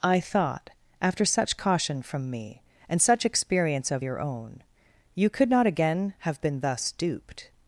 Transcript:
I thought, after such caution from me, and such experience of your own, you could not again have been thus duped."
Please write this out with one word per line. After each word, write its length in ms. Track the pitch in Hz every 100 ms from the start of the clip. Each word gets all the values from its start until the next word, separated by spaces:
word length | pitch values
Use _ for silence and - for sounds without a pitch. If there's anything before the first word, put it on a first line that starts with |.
I 160 | 180 180
thought, 520 | - 208 156 - - - _ _
after 240 | 185 -
such 320 | 208 - - -
caution 440 | 196 175 - 139
from 280 | - 143 131
me, 340 | 120 107 117 _ _ -
and 120 | 170
such 240 | - 240
experience 680 | 226 - - 180 165 139 -
of 120 | 135
your 180 | 131 127
own, 420 | 147 120 113 123 - _ _ _ _
you 140 | - 208
could 200 | - 262
not 180 | 247 226
again 480 | 151 160 165 196 -
have 220 | 170 143
been 200 | 156 139
thus 320 | 139 123 -
duped." 580 | - 170 113 - - - _